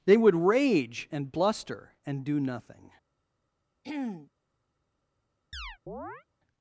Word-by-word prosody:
They 200 +2 +9
would 215 -4 +7
rage 175 - +2
and 140 -3 -7
bluster 190 +9 -3
and 140 -2 -7
do 145 +1 -2
nothing. 125 -4 -8
150 Hz, 75 wpm, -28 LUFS, 135-205 Hz, -, They